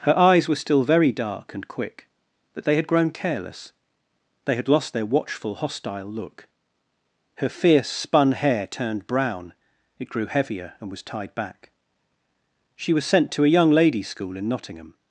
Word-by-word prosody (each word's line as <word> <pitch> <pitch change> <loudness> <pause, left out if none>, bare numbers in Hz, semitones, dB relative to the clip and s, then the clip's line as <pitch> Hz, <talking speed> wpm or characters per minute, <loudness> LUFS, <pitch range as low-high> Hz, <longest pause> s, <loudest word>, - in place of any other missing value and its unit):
Her 150 - +3
eyes 180 -2 +6
were 155 - +2
still 145 -2 +2
very 160 +5 +5
dark 105 -6 -7
and - - -10
quick, - - -9 0.5
but - - -10
they 150 - +3
had 160 +1 0
grown 165 -1 +2
careless, 160 - -6 0.7
they - - +1
had 125 +3 -6
lost 145 0 +2
their 115 -2 -2
watchful, 110 -4 -2
hostile 100 +1 -7
look. 110 +1 -11 0.9
Her - - -3
fierce, 160 -7 +4
spun 145 -4 +3
hair 130 -7 0
turned 110 -3 -6
brown, 120 -10 -3 0.5
it - - -9
grew 110 -2 -4
heavier 105 -10 -3
and 105 - -11
was 95 -1 -12
tied - - -10
back. - - -9 1.1
She 170 - -1
was 150 -3 0
sent 190 - +3
to 145 - +1
a 145 +2 +5
young 170 -3 +6
ladies' 150 -11 +4
school 95 -2 -9
in 100 +2 -6
Nottingham. 85 -9 -7
135 Hz, 170 wpm, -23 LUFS, 105-155 Hz, 1.1 s, eyes